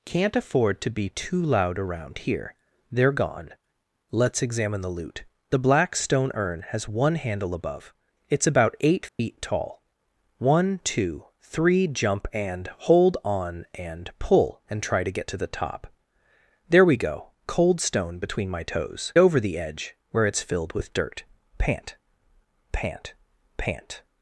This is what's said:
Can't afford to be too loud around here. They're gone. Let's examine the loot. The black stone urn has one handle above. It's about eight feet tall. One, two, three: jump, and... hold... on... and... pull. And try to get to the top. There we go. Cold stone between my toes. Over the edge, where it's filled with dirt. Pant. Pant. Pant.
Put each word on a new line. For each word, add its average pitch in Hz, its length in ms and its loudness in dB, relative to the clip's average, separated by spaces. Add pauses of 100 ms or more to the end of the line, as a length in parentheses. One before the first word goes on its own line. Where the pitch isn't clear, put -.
Can't 190 300 0
afford 120 460 2
to - 80 -2
be 104 200 -4
too - 320 -4
loud 101 360 2
around 85 420 -6
here. - 360 -4 (360)
They're 127 200 4
gone. 85 400 -4 (600)
Let's 120 300 2
examine 110 400 -2
the 92 80 -6
loot. 87 340 -8 (280)
The 131 80 4
black 139 360 4
stone 131 380 0
urn 87 360 -4
has - 180 -6
one 123 280 2
handle 101 380 -2
above. 76 400 -8 (360)
It's - 180 2
about 135 340 4
eight 160 240 2
feet - 360 -6
tall. - 420 -6 (540)
One, 175 460 2
two, 85 420 -2 (180)
three: 180 440 0
jump, 107 460 -2
and... 92 360 -6 (100)
hold... 175 440 6
on... 90 420 -4 (100)
and... 85 420 -10
pull. - 520 2
And 107 120 -4
try 95 220 -2
to 95 80 -2
get - 160 -6
to 98 100 -8
the 90 100 -4
top. - 400 -8 (800)
There 180 180 8
we 151 120 4
go. 78 300 -6 (200)
Cold 175 320 2
stone 87 380 -4
between 95 320 -4
my 85 140 -6
toes. - 560 -6
Over 170 220 6
the 90 180 -4
edge, 78 360 -8 (160)
where 110 160 2
it's - 160 -2
filled 82 320 -4
with - 180 -6
dirt. - 320 -4 (340)
Pant. - 380 -2 (760)
Pant. - 440 -8 (420)
Pant. - 460 -8 (180)